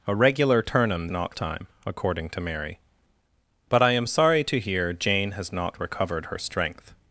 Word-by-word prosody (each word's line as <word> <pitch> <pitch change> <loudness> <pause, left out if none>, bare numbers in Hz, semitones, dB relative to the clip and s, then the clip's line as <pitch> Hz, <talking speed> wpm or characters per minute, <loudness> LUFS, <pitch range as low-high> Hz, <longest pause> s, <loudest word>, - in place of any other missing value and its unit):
"A 100 - 0
regular 130 +1 +5
Turnham 110 -8 +1
not 90 0 -5
time, - - -6 0.2
according 85 -3 -4
to 95 - -7
Mary. 75 -3 -6 0.9
But 125 0 +5
I 125 - +7
am 120 -1 +2
sorry 155 +4 +4
to 130 - 0
hear 90 -4 -1
Jane 100 +3 +1
has 95 -3 -8
not 90 -1 -5
recovered - - -4
her - - -8
strength." - - -4
100 Hz, 170 wpm, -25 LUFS, 85-125 Hz, 0.9 s, I